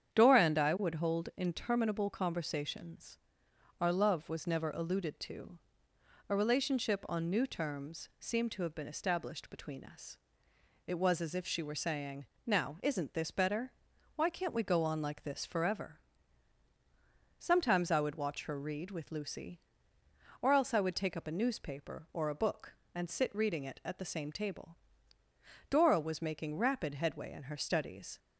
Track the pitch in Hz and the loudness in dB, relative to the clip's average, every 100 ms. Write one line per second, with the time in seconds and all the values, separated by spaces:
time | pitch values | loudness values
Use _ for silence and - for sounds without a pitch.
0 | _ - 240 262 165 156 147 202 190 156 | _ 8 10 10 8 4 2 2 0 0
1 | 165 165 175 - 180 170 - 240 226 208 | 0 0 -2 -2 -2 -2 0 0 2 0
2 | 202 - 180 170 160 147 147 - 170 165 | -2 0 -2 -2 -4 -4 -4 -8 -12 -14
3 | - - _ _ _ _ - _ 175 180 | -18 -20 _ _ _ _ -20 _ 0 4
4 | 208 170 - 160 - 165 156 - 165 190 | 4 2 -2 -4 0 0 0 -2 0 0
5 | 170 - - - - 175 _ _ _ _ | -2 -6 -10 -10 -12 -16 _ _ _ _
6 | _ - - 196 220 262 - 262 - 202 | _ -20 -2 2 4 2 2 0 2 -2
7 | - 170 165 196 262 - 156 143 143 165 | 0 -2 2 2 0 -2 -4 -4 -8 -10
8 | - _ - 233 233 - 170 156 143 - | -16 _ -2 0 0 -2 -4 -4 -8 -4
9 | 190 175 151 147 - - - 135 147 165 | 0 0 -2 -10 -12 -12 -10 -10 -12 -16
10 | - - _ _ _ _ _ _ - 175 | -18 -18 _ _ _ _ _ _ -6 2
11 | 185 165 165 180 - - 151 151 170 151 | 2 2 0 -4 -4 -4 -4 -4 -2 -2
12 | 143 139 135 _ - 196 127 151 294 226 | -4 -8 -12 _ 0 0 0 -2 -2 0
13 | 151 - 160 - 185 208 254 _ _ _ | -2 -2 -2 0 0 0 -6 _ _ _
14 | _ - 330 - 370 233 208 175 160 156 | _ 0 0 0 -2 -2 2 2 2 0
15 | 147 147 151 139 - 170 170 202 - 151 | -2 -4 -6 -6 -4 -2 0 -2 -8 -14
16 | _ _ _ _ _ _ _ _ _ _ | _ _ _ _ _ _ _ _ _ _
17 | _ _ _ _ - 349 262 185 175 156 | _ _ _ _ 4 4 6 2 4 2
18 | 151 151 143 - - 143 147 147 185 190 | 2 -2 -4 -4 -6 -4 -4 -6 -6 -8
19 | 147 156 147 - 160 175 _ _ _ _ | -6 -6 -6 -8 -10 -14 _ _ _ _
20 | _ _ - - - 277 262 220 185 - | _ _ -20 -2 4 4 4 2 2 0
21 | 190 170 - 165 247 - - 139 - 131 | -2 -4 -6 0 0 -2 -8 -8 -8 -12
22 | 156 165 151 147 226 - - - _ 175 | -8 -2 -2 2 0 0 -14 -20 _ -6
23 | 175 - 170 202 220 165 135 - - 180 | -6 -2 -2 0 -2 -2 -6 -8 -8 -8
24 | 185 160 147 - 208 170 - 170 _ _ | -6 -6 -6 -4 -6 -6 -14 -20 _ _
25 | _ _ _ _ - - - 285 330 180 | _ _ _ _ -20 -20 2 6 8 6
26 | 151 160 160 156 151 151 247 269 151 139 | 2 -2 -4 -2 -4 0 0 0 -4 0
27 | 160 156 - 160 131 147 - 165 - 92 | -2 -2 -8 -8 -10 -8 0 0 0 -10
28 | - - _ | -14 -16 _